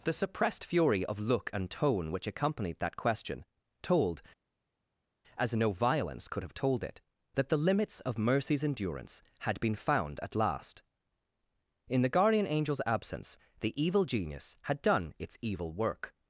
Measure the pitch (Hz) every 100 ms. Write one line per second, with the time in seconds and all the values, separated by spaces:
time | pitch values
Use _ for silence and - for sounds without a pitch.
0 | 170 160 196 - 226 - - 175 160 101
1 | 92 104 107 120 - 101 92 - 147 104
2 | 80 85 - - 147 151 95 73 85 -
3 | 117 110 - 67 - _ _ _ - 180
4 | 98 82 - - _ _ _ _ _ _
5 | _ _ _ - 120 113 110 92 120 151
6 | 87 62 - - 92 - 135 127 - -
7 | _ _ _ - 135 151 160 196 214 -
8 | 127 113 110 135 - 143 151 131 92 69
9 | 58 - _ _ - 101 110 107 - 143
10 | 76 71 90 107 107 69 - - _ _
11 | _ _ _ _ _ _ _ _ - 127
12 | 127 175 208 220 202 156 147 135 117 110
13 | - 60 50 - _ _ 110 139 165 196
14 | 165 117 82 71 - - - 143 214 151
15 | 80 - 85 - 113 87 82 82 110 -
16 | - _